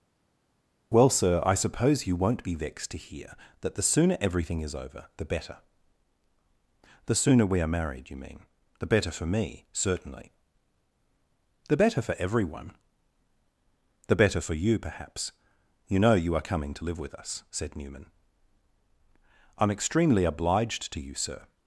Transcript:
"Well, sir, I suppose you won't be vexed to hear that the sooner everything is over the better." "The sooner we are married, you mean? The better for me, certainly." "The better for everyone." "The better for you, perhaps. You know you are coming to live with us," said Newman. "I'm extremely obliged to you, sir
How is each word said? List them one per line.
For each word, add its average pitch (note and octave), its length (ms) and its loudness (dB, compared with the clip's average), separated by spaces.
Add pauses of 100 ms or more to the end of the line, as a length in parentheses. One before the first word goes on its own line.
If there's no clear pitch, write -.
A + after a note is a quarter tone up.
(920)
"Well, B2 160 8
sir, F2 340 2
I F#2+ 120 4
suppose B2 500 0
you F2+ 100 0
won't F#2+ 280 0
be F2+ 100 -4
vexed D2+ 380 -8
to E2+ 80 -10
hear - 360 -16 (260)
that - 120 -4
the G2 100 -4
sooner F3 380 4
everything E2+ 400 0
is D2+ 140 -8
over C2 420 -14
the - 80 -8
better." - 360 -6 (1500)
"The A#2 80 0
sooner B2 320 6
we F#2 160 2
are D#2+ 140 0
married, C2+ 340 -6
you C#2+ 60 -12
mean? - 280 -16 (340)
The - 60 -6
better G2 260 2
for - 140 -8
me, F#2 480 -4
certainly." - 600 -4 (1400)
"The D3+ 80 4
better G3+ 260 2
for - 160 -4
everyone." F#2 580 -4 (1300)
"The - 80 4
better F#2+ 240 4
for F2 140 -6
you, F#2+ 260 0
perhaps. - 520 -10 (560)
You F#2+ 120 0
know A2+ 140 6
you E2+ 220 2
are D#2 120 -2
coming D2+ 280 -4
to - 100 -12
live E2 160 -6
with C#2+ 160 -10
us," - 360 -14
said - 260 -8
Newman. C#2 340 -14 (1500)
"I'm G#2 120 2
extremely A2 540 2
obliged F2 680 0
to - 60 -8
you, C2+ 140 -12
sir - 340 -10 (200)